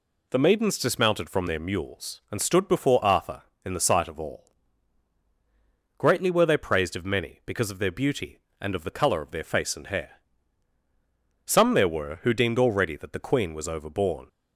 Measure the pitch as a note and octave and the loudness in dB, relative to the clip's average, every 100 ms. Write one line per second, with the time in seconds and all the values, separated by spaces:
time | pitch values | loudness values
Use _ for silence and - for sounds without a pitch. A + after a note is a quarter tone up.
0 | _ _ _ C3 D3+ G#3+ A3 - B2+ - | _ _ _ 2 4 4 2 0 -4 2
1 | A2+ G2+ E2+ G2 F2+ D#2 E2+ G2 C2+ - | 2 2 -2 -2 -2 -4 -2 -2 -4 -10
2 | - - _ G#2+ - F3 G3+ F3 C3+ B2 | -14 -14 _ -6 2 0 2 0 4 4
3 | G#2 F2+ - - _ _ F#2+ F2+ - F#2 | 4 2 0 -14 _ _ -8 -4 2 2
4 | E2 D#2 D2+ - _ _ _ _ _ _ | 0 -6 -10 -10 _ _ _ _ _ _
5 | _ _ _ _ _ _ _ _ _ _ | _ _ _ _ _ _ _ _ _ _
6 | C#3 F#3 F#3 F3 E3 D3+ - F#2+ F2+ F#2 | 2 2 2 4 4 2 2 2 2 -4
7 | F2+ G2 D2 C2+ - - G#2+ F#2 G2 F2+ | -2 -2 -4 -14 -10 -4 -4 -2 -4 0
8 | C#3 C#3 C#2 - _ _ G2+ F#2 - - | -2 -2 -10 -14 _ _ -6 -4 -6 0
9 | D3 F2 D2+ E2 - G2 - - C#2+ F#2+ | 0 0 -4 -8 -2 -2 -2 -8 -6 -6
10 | C#2+ _ _ _ _ _ _ _ _ _ | -6 _ _ _ _ _ _ _ _ _
11 | _ _ _ _ - F#3 A#3+ F#3+ F#2 D#2+ | _ _ _ _ 0 2 4 4 2 -2
12 | D2 D#2 B2 A#2 A#2+ A#2 B2+ G2 F2 D2 | -8 -4 -2 0 0 2 2 2 -2 -4
13 | - D#2+ - C3+ F2+ D#2 D#2+ D#2+ D#2 D#2 | -12 -12 -2 -2 0 -6 -8 -8 -6 -2
14 | G2 C#2+ C2 _ _ | -2 -2 -12 _ _